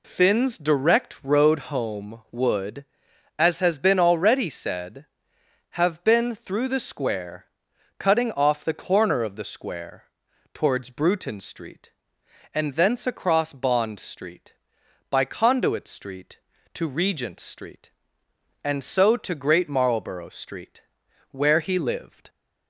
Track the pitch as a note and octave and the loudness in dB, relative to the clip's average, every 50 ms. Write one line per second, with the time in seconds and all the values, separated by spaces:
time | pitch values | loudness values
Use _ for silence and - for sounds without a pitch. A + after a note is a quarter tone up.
0 | _ - - - F3+ F#3+ G#3 A3+ B3+ C4 - - C#3+ D3+ D3+ C3+ C3+ D#3 F#3+ C4 | _ -14 0 4 4 4 6 4 2 0 -2 -2 2 2 2 4 4 4 4 4
1 | - _ - - - C3+ C#3+ D3 D3 D#3 D#3 D3 - - D3+ C3 A#2 A2 G#2+ G#2 | 2 _ -18 -12 0 2 4 6 6 6 4 2 -2 -4 -4 -2 -2 -2 -4 -6
2 | G2+ G#2 A2 A#2 _ _ - A#2+ B2+ B2 A2 G2 F#2+ G2+ A#2 C#3 C#3 _ _ _ | -8 -10 -12 -14 _ _ -4 0 0 2 2 0 -2 -6 -10 -12 -18 _ _ _
3 | _ _ _ _ _ _ _ - D#3+ F3 E3+ - F#3 F3 D#3+ C#3 D3 F#3+ G3 F#3+ | _ _ _ _ _ _ _ 2 2 2 2 2 0 0 0 2 2 2 4 6
4 | F3 E3+ F3 D#3+ E3+ G#3 B3+ C4+ A#3 D#3 - - - G#2 F#2 F2+ F2+ F2+ G#2+ C3+ | 4 4 4 4 4 2 2 2 0 -4 -4 -4 -4 -4 -4 -4 -6 -10 -12 -18
5 | D#3 _ _ _ _ _ _ _ _ _ _ _ _ _ - - F3 F3+ D#3+ - | -20 _ _ _ _ _ _ _ _ _ _ _ _ _ -2 0 0 0 0 0
6 | _ A3 A3+ A#3 A#3+ A#3+ A3+ - _ - F#3 A3 B3+ B3+ C4 C4 - - - - | _ 4 4 4 2 -2 -6 -8 _ -4 -4 -2 -2 -2 -2 -2 -2 -2 -2 -2
7 | C#3 B2 G#2 F#2 F2 F2 F2 F2+ _ _ _ _ _ _ _ _ _ _ _ _ | -2 -2 -2 -2 -6 -10 -12 -16 _ _ _ _ _ _ _ _ _ _ _ _
8 | - G3 G#3 A3+ B3 A#3 - C#3+ C#3+ D3 D3+ - - D#3+ D#3 - - - F#3 G#3 | 2 2 2 2 0 -2 0 2 2 2 2 2 -2 -6 -6 -4 -2 0 2 2
9 | A3 G3+ D#3 B2 A#2 G#2 G2 G#2 G2+ - - - - G2+ F2+ E2+ E2+ F2 G2 G#2+ | 4 2 0 0 -2 -4 -4 -6 -6 -6 -6 -6 -6 -8 -8 -8 -10 -12 -14 -20
10 | _ _ _ _ _ _ _ _ _ _ _ - D#3 C#3+ C3 B2+ B2+ - - - | _ _ _ _ _ _ _ _ _ _ _ 0 0 0 0 0 -4 -8 -4 0
11 | D3 F3 G#3 F#3+ - C#3 A2 G2 - - - - F2 D#2+ - _ - _ _ _ | 0 0 0 0 -4 -8 -8 -6 -8 -10 -8 -10 -14 -14 -16 _ -20 _ _ _
12 | _ _ _ _ _ _ _ - - _ _ D#3 D3+ D3 C3 D#3 E3+ G#3 B3 - | _ _ _ _ _ _ _ -20 -20 _ _ -4 -4 -2 2 2 2 2 2 0
13 | - B3+ A#3+ - - F#3 D#3+ D#3+ D#3+ - - B2+ B2+ B2+ B2 A#2+ A2+ A2 G#2+ - | -2 -6 -6 -2 0 2 2 2 0 -2 -6 -2 0 2 2 2 0 -2 -6 -8
14 | - - - - F#2 F2+ F2 - _ - _ _ _ _ _ _ _ _ _ _ | -8 -8 -8 -8 -10 -12 -14 -16 _ -20 _ _ _ _ _ _ _ _ _ _
15 | _ _ - C3+ C3+ - - - A3 A#3+ C4 C4 F#3+ D3+ A#2 G#2 _ - - - | _ _ 0 0 0 0 -2 2 2 2 2 2 0 0 -2 -2 _ -6 -8 -8
16 | - G2+ F#2+ F#2 F#2+ _ - _ _ _ _ _ _ _ _ - E3+ D3+ B2+ D3+ | -8 -8 -12 -12 -14 _ -20 _ _ _ _ _ _ _ _ -6 -6 -4 -2 -2
17 | F#3 G3 F#3 C#3 B2+ G2 F2 - - - - - G2+ E2+ D#2+ _ - _ _ _ | 0 0 0 -2 -4 -6 -8 -10 -10 -10 -8 -10 -10 -14 -14 _ -20 _ _ _
18 | _ _ _ _ _ _ _ _ _ _ _ _ - C#3+ C#3+ C#3 C3 - - F#3+ | _ _ _ _ _ _ _ _ _ _ _ _ -6 -4 -4 -4 -4 -2 2 4
19 | F#3+ G#3+ A#3 A3+ - - F3 C#3+ C3+ C#3 D#3 F3 F3+ D3 C#3+ C3 B2+ B2+ A#2+ A2 | 4 4 4 2 -2 -6 -6 -2 2 2 2 2 2 0 0 0 2 2 0 -2
20 | F#2 G#2 F#2 F2+ E2+ F2+ - - - - G#2 F#2 F2 _ _ - _ _ _ _ | -4 -6 -8 -8 -10 -10 -10 -10 -10 -10 -10 -12 -12 _ _ -20 _ _ _ _
21 | _ _ _ _ _ _ - C3+ C#3+ D3 D3+ E3 - - F#3 F3+ D3+ B2 G#2+ F#2 | _ _ _ _ _ _ -6 -2 2 2 2 2 2 0 -2 0 0 -2 -4 -4
22 | B1 B1 _ _ _ - _ _ _ _ _ _ _ | -8 -14 _ _ _ -20 _ _ _ _ _ _ _